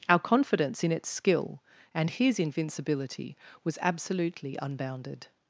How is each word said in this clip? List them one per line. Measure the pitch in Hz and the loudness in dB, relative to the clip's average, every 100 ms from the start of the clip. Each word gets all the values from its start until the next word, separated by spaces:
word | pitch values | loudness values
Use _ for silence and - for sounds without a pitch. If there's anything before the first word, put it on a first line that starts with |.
| - | 6
Our | 175 | 4
confidence | - 240 277 - 143 - | 6 2 4 2 0 0
in | 170 | 0
its | 165 - | 0 -4
skill | - 196 165 - 143 _ - - | 0 2 2 0 -10 _ -20 -6
and | 170 160 | -2 -2
his | - 254 226 | 2 2 2
invincibility | 156 151 156 - 147 143 135 - 131 - - - | 0 -2 -4 -4 -2 -2 -2 -8 -10 -12 -20 -8
was | 170 - | -6 -2
absolutely | 180 170 - 185 170 - 139 - | -2 -2 -4 -2 -2 -4 -8 -6
unbounded. | 139 135 131 131 131 135 - _ | -6 -6 -6 -6 -10 -12 -14 _